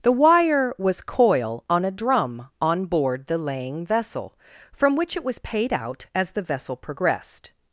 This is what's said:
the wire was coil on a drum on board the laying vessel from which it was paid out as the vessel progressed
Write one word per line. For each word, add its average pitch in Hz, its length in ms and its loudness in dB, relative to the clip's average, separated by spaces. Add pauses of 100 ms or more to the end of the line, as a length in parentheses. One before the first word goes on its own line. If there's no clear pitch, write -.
the 240 80 6
wire 294 680 4
was 190 200 0
coil 123 680 2
on 175 160 2
a 196 60 0
drum 190 580 -2 (100)
on 170 260 0
board 135 420 0
the 165 100 0
laying 143 480 -4
vessel 214 500 -4 (380)
from 277 220 2
which 339 200 -2
it 330 80 -4
was 247 140 -2
paid 226 340 -4
out 123 440 -6
as 190 160 -2
the 208 100 -4
vessel 135 360 -6
progressed - 760 -4 (220)